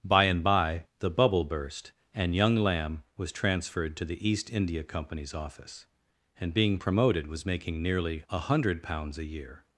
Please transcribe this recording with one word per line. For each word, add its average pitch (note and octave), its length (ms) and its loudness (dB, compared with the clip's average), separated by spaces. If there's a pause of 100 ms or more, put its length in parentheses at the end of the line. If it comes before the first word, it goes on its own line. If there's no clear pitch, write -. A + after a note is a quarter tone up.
By G2 200 6
and F2+ 200 4
by E2+ 420 2 (120)
the F#2 140 -2
bubble G2 320 4
burst, D2 480 -6 (200)
and F2 240 -2
young G#2+ 200 4
Lamb E2 480 0 (140)
was F#2 140 -6
transferred F2 680 -2
to F#2 80 -4
the E2+ 220 -4
East G#2+ 240 -2
India E2+ 320 -2
Company's D#2 520 -8
office, - 500 -12 (540)
and E2+ 160 -4
being G#2 240 4
promoted F#2+ 500 2
was D#2 180 -8
making E2+ 380 -4
nearly E2+ 460 -2
a F2+ 100 -2
hundred G#2 420 0
pounds D#2 380 -6
a D#2+ 60 -8
year. D2+ 400 -12 (120)